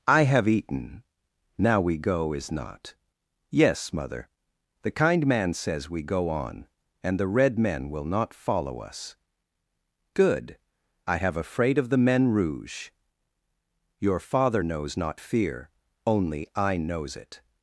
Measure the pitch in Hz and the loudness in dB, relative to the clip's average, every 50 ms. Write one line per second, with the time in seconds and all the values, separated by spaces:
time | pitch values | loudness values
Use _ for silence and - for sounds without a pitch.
0 | _ - 139 156 151 131 139 127 98 110 110 104 - - 71 67 62 60 73 98 | _ 6 6 6 6 6 4 4 4 4 2 2 0 -2 -6 -6 -6 -8 -14 -16
1 | _ _ _ _ _ _ _ _ _ _ _ - 95 117 113 101 87 87 85 78 | _ _ _ _ _ _ _ _ _ _ _ 2 2 4 4 4 4 2 0 0
2 | 76 104 92 85 80 78 76 71 67 - 80 73 60 50 50 - - - - _ | 0 -2 0 0 0 -2 -2 -4 -6 -6 -6 -6 -6 -8 -14 -18 -20 -20 -20 _
3 | _ _ _ _ _ _ _ _ _ _ - 143 156 117 76 - - - - 78 | _ _ _ _ _ _ _ _ _ _ 4 4 4 4 4 0 -6 -6 -6 -6
4 | 69 62 64 60 - _ _ _ _ _ _ _ _ _ _ _ - 107 - - | -6 -6 -10 -12 -12 _ _ _ _ _ _ _ _ _ _ _ -8 -8 -2 0
5 | 151 165 175 175 151 135 127 113 95 87 82 - - 107 82 73 69 80 85 82 | 2 2 4 4 4 2 2 2 2 0 -2 -2 -4 -4 -4 -4 -6 -6 -6 -6
6 | 76 73 95 92 90 82 78 76 65 58 - 50 - _ _ _ _ _ _ _ | -4 -2 -2 -2 0 -2 -2 -4 -4 -6 -10 -14 -18 _ _ _ _ _ _ _
7 | - 92 95 90 101 95 101 123 135 139 113 110 113 104 82 67 67 71 76 76 | -2 -2 0 0 0 2 4 4 4 4 4 2 0 0 0 -2 -6 -6 -6 -6
8 | 73 80 92 107 113 - - - - - 107 90 73 67 62 60 52 50 - - | -4 -2 -2 -2 -2 -4 -6 -8 -4 -2 -2 -2 -2 -4 -8 -10 -12 -14 -14 -14
9 | - - - _ _ _ _ _ _ _ _ _ _ _ _ _ _ _ _ _ | -14 -16 -16 _ _ _ _ _ _ _ _ _ _ _ _ _ _ _ _ _
10 | _ _ _ - 190 180 101 65 60 - - _ _ _ _ _ _ _ _ _ | _ _ _ 2 4 4 4 0 -4 -12 -18 _ _ _ _ _ _ _ _ _
11 | _ - 87 82 95 92 78 82 80 - - - 120 131 139 147 131 117 135 127 | _ -2 -2 0 0 0 -2 -2 -6 -6 0 0 2 2 2 0 0 2 2 4
12 | 123 123 127 127 131 123 107 104 92 80 71 60 52 - - - - - _ _ | 4 4 4 4 4 4 4 2 2 0 -2 -6 -10 -12 -14 -14 -14 -16 _ _
13 | _ _ _ _ _ _ _ _ _ _ _ _ _ _ _ _ _ _ _ _ | _ _ _ _ _ _ _ _ _ _ _ _ _ _ _ _ _ _ _ _
14 | 95 98 92 85 - - - 131 131 127 110 104 85 82 82 76 76 73 - - | 0 0 0 0 -2 -2 0 2 2 2 2 0 0 -2 -4 -4 -6 -6 -4 -4
15 | 85 78 - - - - - 117 104 80 62 60 65 _ _ _ _ _ _ _ | -4 -4 -6 -8 -8 -4 -2 0 0 -2 -4 -8 -14 _ _ _ _ _ _ _
16 | _ 117 110 104 92 82 76 73 82 _ _ 104 101 98 95 87 80 80 85 82 | _ 0 2 2 0 0 -2 -6 -8 _ _ -2 0 0 0 -2 -2 -4 -4 -6
17 | 73 67 - - - _ - - _ _ _ _ | -6 -8 -10 -14 -16 _ -20 -20 _ _ _ _